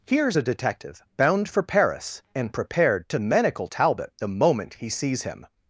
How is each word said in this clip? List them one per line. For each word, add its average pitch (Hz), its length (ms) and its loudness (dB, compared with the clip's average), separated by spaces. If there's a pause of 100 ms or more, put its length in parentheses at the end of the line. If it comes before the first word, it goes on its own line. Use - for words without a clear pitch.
Here's 262 320 2
a 143 60 2
detective 113 600 -4 (140)
bound 185 320 2
for 196 140 0
Paris 135 600 0 (120)
and 117 180 -4
prepared 123 580 0
to 147 80 -2
manacle 131 480 0
Talbot - 560 -2
the 107 80 -4
moment 104 460 0
he 113 160 -10
sees 131 340 -4
him. 67 220 -10 (240)